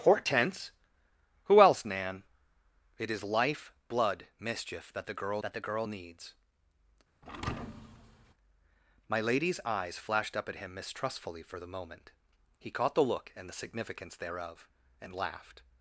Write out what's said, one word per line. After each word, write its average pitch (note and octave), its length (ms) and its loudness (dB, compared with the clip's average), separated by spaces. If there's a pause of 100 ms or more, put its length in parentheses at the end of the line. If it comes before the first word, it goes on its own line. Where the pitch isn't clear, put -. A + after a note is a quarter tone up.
"Hortense?" D3 680 4 (720)
"Who G#3 180 10
else, F3+ 240 10
Nan? F#2+ 380 -6 (760)
It A2 120 -4
is G#2+ 120 -2
life, A2 520 0 (160)
blood, A2 380 0 (120)
mischief G#2 540 -8
that F#2+ 140 -6
the G#2 120 -8
girl G#2 220 -2
that G#2 140 -8
the A2 120 -8
girl A2 200 -2
needs." F#2 500 -12 (2750)
My A2 140 0
lady's C#3 420 2
eyes F#2+ 340 -4
flashed G#2+ 380 -2
up G#2+ 140 -4
at F#2+ 60 -8
him F#2+ 180 -10
mistrustfully F#2 680 -8
for F2 180 -12
the F2 140 -12
moment. F2+ 380 -12 (460)
He - 120 -10
caught B2+ 240 0
the D#3 100 6
look G#2+ 320 -2
and F#2 120 -12
the F2 80 -14
significance A2 640 -10
thereof, E2+ 500 -8 (320)
and F#2 160 -14
laughed. E2 460 -8 (180)